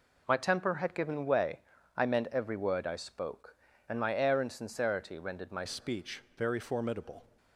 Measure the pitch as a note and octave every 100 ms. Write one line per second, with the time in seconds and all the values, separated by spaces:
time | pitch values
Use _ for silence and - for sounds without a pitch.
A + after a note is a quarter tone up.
0 | _ _ - C3 F#3+ F#3 F#3 D#3 F3 -
1 | D#3 D3 C#3 B2+ E2+ - _ - _ -
2 | B2 A#2+ A#2 B2+ A2 G#2+ G2 F#2 E2+ F2
3 | - - E2+ - - - _ _ - A#2
4 | A2+ G#2+ C3+ C3+ B2 - A2 - A#2 G2
5 | - E2 F#2+ F2+ F2 F#2+ F2+ - - A2
6 | - - - - A#2 A#2+ - A#2+ A#2 G#2+
7 | - - - _ _